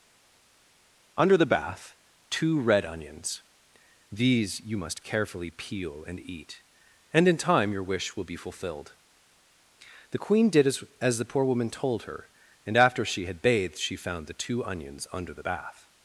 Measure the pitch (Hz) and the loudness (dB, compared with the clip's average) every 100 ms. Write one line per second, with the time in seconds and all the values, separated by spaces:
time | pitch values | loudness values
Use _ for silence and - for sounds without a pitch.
0 | _ _ _ _ _ _ _ _ _ _ | _ _ _ _ _ _ _ _ _ _
1 | _ - 180 190 156 92 78 95 - _ | _ 2 6 6 6 2 0 -10 -16 _
2 | _ _ _ - 160 156 113 101 82 80 | _ _ _ -2 0 2 4 4 2 -10
3 | 73 76 - - _ _ _ _ _ _ | -12 -12 -10 -12 _ _ _ _ _ _
4 | _ 101 127 123 98 - 110 107 82 - | _ 0 2 2 0 -6 -6 -6 -6 -10
5 | - 110 104 92 85 - - 104 85 73 | -4 -4 -4 -6 -10 -10 -10 -8 -8 -10
6 | 80 90 - 85 - - _ _ _ _ | -12 -12 -12 -14 -14 -20 _ _ _ _
7 | _ 151 180 160 170 165 104 98 92 95 | _ 4 6 4 2 2 2 -2 -2 -4
8 | - - 85 85 92 - 92 73 67 - | -4 -8 -8 -8 -10 -8 -8 -8 -14 -20
9 | _ _ _ _ _ _ _ _ - - | _ _ _ _ _ _ _ _ -20 -20
10 | - - - 214 226 156 135 - - _ | -10 -8 2 4 6 6 4 0 -10 _
11 | 123 117 113 143 131 123 113 - 135 110 | 0 0 -2 0 2 0 -2 -2 -2 -2
12 | - 73 - _ - _ - 113 127 - | -6 -14 -14 _ -20 _ 2 6 6 6
13 | 107 - 90 85 123 113 90 - - 92 | -4 -4 -6 0 2 4 0 -4 -8 -6
14 | 95 87 78 85 - 120 107 90 69 69 | -6 -6 -8 -12 -6 -4 -4 -8 -8 -12
15 | - 92 85 73 - 90 - - - _ | -10 -8 -8 -8 -6 -6 -8 -18 -20 _